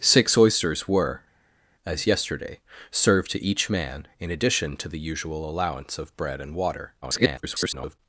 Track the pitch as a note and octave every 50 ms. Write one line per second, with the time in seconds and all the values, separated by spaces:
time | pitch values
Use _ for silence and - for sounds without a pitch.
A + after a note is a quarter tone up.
0 | - - - C3+ A#2 - - A#2+ A2+ A2 A2 - - E2 D2+ - - - G2 F#2+
1 | E2 C2 C2 - _ _ _ _ _ _ _ _ _ _ _ _ _ E2+ E2 D#2
2 | - G#2+ G2+ - - - - C#2 - - - - _ _ - - - - - -
3 | - A2+ G2 F#2+ F2+ - - - - G2 G2+ - - - G#2+ F2+ D#2 C2 C2+ D2
4 | D2+ _ _ _ F2+ E2+ F2 D#2 A#2 B2 - - F2 D2+ C#2 - - - D#2+ D#2
5 | D#2 D#2+ D#2+ - - D#2+ D#2 D#2 D#2+ D#2 D#2 F2 F2+ E2 C#2+ C2 - - - -
6 | D2+ - _ - E2 C#2+ C2+ C#2 C#2 C#2+ D2+ F2+ F#2 F2 C#2+ - - - _ _
7 | - - - - - - C#2 - - - - - - - - - - - - _
8 | _